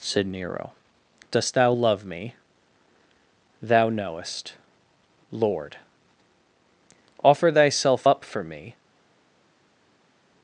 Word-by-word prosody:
said 100 - -1
Nero, 95 -2 -10 0.6
"dost - - -1
thou 125 -2 +4
love 115 -4 +1
me?" 85 -3 -12 1.2
"Thou 115 0 +3
knowest. 100 -7 -8 0.7
Lord." - - -4 1.4
"Offer 145 +4 +5
thyself 140 -4 +3
up 140 +1 +4
for - - -9
me." 80 -2 -16
115 Hz, 80 wpm, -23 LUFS, 95-135 Hz, 1.4 s, Offer